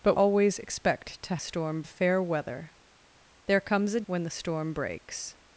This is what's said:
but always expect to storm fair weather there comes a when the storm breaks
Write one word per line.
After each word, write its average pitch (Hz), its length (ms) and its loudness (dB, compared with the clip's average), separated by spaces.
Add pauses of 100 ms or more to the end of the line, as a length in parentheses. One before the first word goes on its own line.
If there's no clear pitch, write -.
but 202 140 6
always 202 420 4
expect - 640 -4
to 185 140 -4
storm 160 460 -4
fair 185 360 2
weather 156 500 -4 (760)
there 196 140 4
comes 202 320 0
a 233 140 0
when 180 160 -2
the 165 80 -4
storm 160 420 -4
breaks - 640 -8 (200)